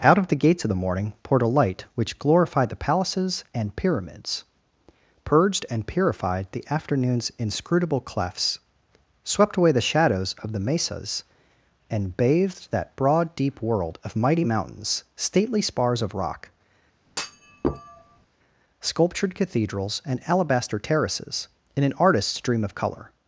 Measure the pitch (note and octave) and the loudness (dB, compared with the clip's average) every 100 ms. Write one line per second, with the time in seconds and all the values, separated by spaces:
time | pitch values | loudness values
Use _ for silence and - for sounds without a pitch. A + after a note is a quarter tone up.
0 | C3 F3 F3+ C#3+ D3 F3 A2 F#2 F#2 F#2 | 8 6 4 4 4 4 0 0 0 -2
1 | G#2+ - - C3+ A#2 C#3 G#2+ F#2 - - | -4 -8 0 2 4 4 2 0 -8 -4
2 | A#2 - C#3+ E3+ E3+ C#3+ A#2 - - E3+ | -4 -2 4 4 4 0 0 -2 0 0
3 | F3+ F#3+ F#3 F#3 - - G#2 - F#3 C3+ | 0 -2 -4 -6 -8 -4 -4 -2 -2 -2
4 | F2+ - - - - _ _ _ - _ | -4 -12 -10 -10 -10 _ _ _ -20 _
5 | _ _ - D3+ G3 F#3 - A#2 G#2+ F3+ | _ _ 2 4 4 0 -4 -4 -2 0
6 | F#3 - F#2+ F#2 F#2+ B2+ - D3+ - C#3 | 0 0 -2 -2 -4 -10 -4 -6 -2 0
7 | B2+ B2 - - A2 - - F3 E3+ C#3 | 2 0 -4 -6 -6 -4 0 0 0 -2
8 | - - F2+ - - - _ _ _ _ | -4 -4 -4 -4 -6 -6 _ _ _ _
9 | _ _ - - G3+ - E3+ B2+ - D#3 | _ _ -6 2 2 4 4 4 2 2
10 | D#3+ F#2+ F#2+ - A2 G#2 G2 D#3 - F2+ | 2 2 -2 -8 -6 -4 -2 -2 -4 -8
11 | F#2 - _ _ _ _ _ _ _ A2+ | -8 -10 _ _ _ _ _ _ _ -4
12 | F#2+ F2+ B2 D#3+ F#3+ - - G#2 E2 - | -4 0 2 4 2 -4 -4 -4 -4 0
13 | C3+ D#3+ E3+ - C3+ - A2 A2 E2+ - | 2 2 0 -2 -4 -2 -2 -2 -2 -8
14 | - A2 B2 E3 B2 A2 B1 A1+ - - | -6 0 2 2 0 -2 -4 -10 -6 -8
15 | _ - - F3+ A3 G#3+ G#3 - B2 A#2+ | _ -10 -2 0 0 -2 -2 -2 0 0
16 | G#2+ G2+ E2 D2 - _ _ _ _ _ | -4 -4 -6 -6 -16 _ _ _ _ _
17 | _ - - _ - - - D#5 D#5+ E5 | _ -12 -12 _ -20 -6 -4 -4 -16 -20
18 | _ _ _ _ _ _ _ _ - - | _ _ _ _ _ _ _ _ -6 0
19 | F3 - F#3+ - G3 A#2+ G#2 G2 G2 - | 0 2 -4 -2 -2 0 -2 -4 -6 -6
20 | - B2 - F3+ D#3+ B2+ - G#2 - D#3 | -6 -6 0 0 2 0 0 -6 0 0
21 | G2 - - - - _ _ - C#3 - | 0 -4 -8 -10 -10 _ _ 0 0 4
22 | F3+ B2 - - - A#2 G#2 - G#2 - | 4 4 0 -4 -2 0 0 -2 -4 -4
23 | - _ | -18 _